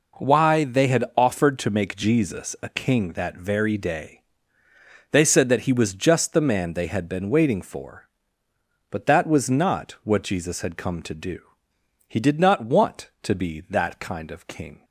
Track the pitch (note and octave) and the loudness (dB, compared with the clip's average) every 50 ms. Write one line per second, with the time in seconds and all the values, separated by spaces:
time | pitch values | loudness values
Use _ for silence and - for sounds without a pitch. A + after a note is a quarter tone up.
0 | _ _ _ - A#2 B2+ C#3 D3+ D#3+ D#3 D#3 D#3 D3+ C3 A#2+ C3+ C3+ B2+ B2 A#2 | _ _ _ -6 2 2 4 4 6 4 4 2 0 0 2 2 2 4 2 0
1 | A#2 - _ - B2 B2 - - D3+ C#3+ C#3 - - A#2 G2+ G#2 G2+ F#2 - - | 0 0 _ 2 2 2 2 4 2 2 2 2 -4 0 0 0 0 -2 -4 -4
2 | G2 G#2+ A#2 A#2+ G2+ E2 - - - - - _ - - _ - - - C3 A#2+ | 0 2 2 2 0 -2 -4 -10 -10 -12 -12 _ -12 -10 _ -6 -2 0 0 0
3 | G2+ E2+ - G2+ F2 E2+ C#2 - F2 G2 G#2 G#2+ G#2+ G#2+ G#2+ G2+ F#2 F2+ D#2+ D#2 | 0 -4 -6 -6 -6 -6 -8 -8 -6 -2 -2 0 0 0 -2 -2 -4 -4 -6 -6
4 | D#2 - - _ _ _ _ _ _ _ _ _ _ _ _ _ _ - - - | -10 -14 -20 _ _ _ _ _ _ _ _ _ _ _ _ _ _ -20 -20 -20
5 | _ _ - C#3 D#3 C#3+ - D#3+ C3+ B2 B2+ G#2+ - C3+ C3 B2 A#2 F#2+ F#2+ F#2+ | _ _ 4 4 4 6 4 4 4 4 2 0 2 0 2 2 2 0 0 0
6 | - D#3 E3 D#3+ - - - E3 D3+ C#3 G#2+ F#2+ F2 E2+ D#2+ F2 F2 D#2+ F#2 - | 4 4 4 4 0 0 0 0 2 2 0 0 -2 -2 -4 -4 -4 -2 -4 -6
7 | E2+ E2 F#2 F#2 F#2+ G2+ A#2+ D#3+ E3 C#3+ A2 F2+ - - - C#2+ C2+ B1+ - - | -4 -4 -6 -6 -4 0 2 2 2 2 0 -4 -6 -10 -12 -12 -12 -12 -18 -20
8 | _ _ _ _ _ _ _ _ _ _ _ _ _ _ _ _ _ _ - G2 | _ _ _ _ _ _ _ _ _ _ _ _ _ _ _ _ _ _ -10 -4
9 | _ - C#3+ F3 E3 D#3+ D#3 C#3+ A#2 B2+ B2+ C#3 E3+ G3 A#2+ D#2+ - - - _ | _ 4 4 4 4 4 2 2 2 2 0 0 2 0 -2 -4 -6 -12 -20 _
10 | _ G#2 G#2+ G2+ - - G2+ F2+ E2 F2+ F2 - - F#2 E2+ - - F#2+ F2 E2 | _ 0 0 0 0 -2 -4 -4 -4 -6 -8 -6 -6 -8 -8 -6 -6 -6 -6 -6
11 | - - E2 D#2 E2 F#2 E2 - _ _ _ _ _ _ _ _ _ _ _ _ | -8 -10 -12 -8 -8 -8 -8 -10 _ _ _ _ _ _ _ _ _ _ _ _
12 | _ _ - A#2+ A2+ C#3+ D3 D3+ F3+ F#3 G3+ - A#2 G#2+ C3+ G3 - - - - | _ _ -4 0 0 0 2 4 2 2 2 0 -2 0 2 2 2 0 -4 -16
13 | - _ _ _ - - G#2 F2+ F#2 E2+ D#2+ D#2 E2+ _ G2 G2 F2 E2+ - _ | -20 _ _ _ -4 -4 -4 -2 -4 -6 -6 -10 -12 _ -2 -2 -2 -2 -6 _
14 | - - G2 D#2+ D#2+ D#2 E2 E2 _ - - - E2 C#2+ D2 _ _ _ | -12 -10 -10 -10 -10 -12 -14 -16 _ -18 -14 -14 -14 -16 -16 _ _ _